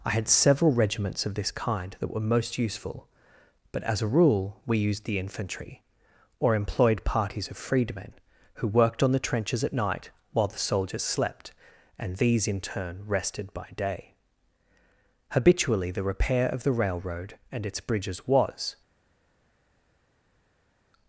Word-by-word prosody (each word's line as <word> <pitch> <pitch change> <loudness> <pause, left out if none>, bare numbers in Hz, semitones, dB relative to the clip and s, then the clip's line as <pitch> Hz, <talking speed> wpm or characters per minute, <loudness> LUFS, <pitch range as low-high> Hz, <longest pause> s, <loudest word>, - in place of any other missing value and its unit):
I - - -2
had 110 0 0
several 140 +3 +7
regiments 105 -5 0
of 105 -2 -4
this 105 -2 -1
kind 95 -5 -4
that - - -4
were - - -4
most 115 +1 0
useful, 115 -5 -4 0.6
but - - -5
as 110 -3 -1
a 110 - 0
rule 110 - +4
we 115 -2 +1
used 105 0 -1
the 105 -4 -1
infantry, 95 0 -8 0.6
or 110 - +4
employed 110 0 +2
parties 100 -1 -2
of - - -12
freedmen, 125 -3 -2 0.4
who - - -3
worked 115 +4 +4
on 130 - +5
the 135 - +3
trenches 115 -5 -2
at - - -2
night - - -2 0.2
while - - +2
the - - -15
soldiers 95 -2 -1
slept, - - -2 0.5
and 90 - -6
these 115 0 +3
in 100 -2 -2
turn 90 +1 -7
rested 100 0 -3
by - - -10
day. 100 -3 -5 1.2
Habitually 115 - +4
the 95 - -4
repair 125 +6 +1
of 125 - -5
the 140 - +3
railroad 95 -4 -3 0.2
and 120 -5 -5
its 100 - -5
bridges 95 -5 -4
was - - +2
105 Hz, 150 wpm, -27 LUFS, 95-120 Hz, 1.2 s, several